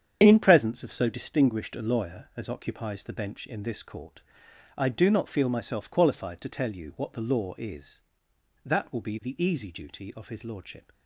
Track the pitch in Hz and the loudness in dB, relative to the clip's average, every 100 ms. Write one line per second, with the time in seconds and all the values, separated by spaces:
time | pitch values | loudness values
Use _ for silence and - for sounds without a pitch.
0 | _ _ 208 214 202 165 110 123 117 - | _ _ 10 10 10 8 6 -4 -12 -2
1 | 120 110 - 156 135 110 - 113 110 120 | -2 -2 -2 2 4 2 -6 -6 -2 -2
2 | 87 82 - - 113 123 - - 110 101 | -2 -10 -14 -12 -8 -6 -8 -6 -8 -8
3 | - 98 101 - - 110 104 110 - 82 | -8 -8 -8 -10 -12 -8 -8 -8 -10 -14
4 | 78 - _ _ - - - - 135 120 | -14 -20 _ _ -20 -20 -18 -4 -4 2
5 | 185 214 - 151 127 123 - 110 - - | 4 4 0 0 0 -2 -4 -8 -4 4
6 | 170 - 92 87 123 - 123 95 78 - | 4 2 -8 -10 -10 -6 -6 -6 -12 -8
7 | - - 113 127 95 - 113 76 - - | -8 -6 -2 -2 -2 -8 -10 -12 -16 -20
8 | _ _ _ _ _ _ - 175 - 123 | _ _ _ _ _ _ -4 -4 -4 -8
9 | 107 107 123 - 180 156 98 82 73 - | -6 -8 -8 -2 -2 -2 -6 -12 -14 -14
10 | 101 - - 110 113 101 - - _ _ | -14 -14 -14 -12 -10 -12 -12 -18 _ _